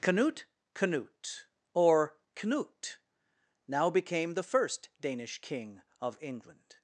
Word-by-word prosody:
Canute 250 +13 +3 0.3
canute, 420 -1 -2 0.3
or 155 -3 +7 0.2
"Knut," 250 +8 -3 0.7
now - - +3
became 170 - +1
the 190 - 0
first 255 +7 +1
Danish 125 -5 -5
king 105 -6 -8 0.2
of 125 0 -4
England. 130 -7 -12
170 Hz, 105 wpm, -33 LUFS, -, 0.7 s, or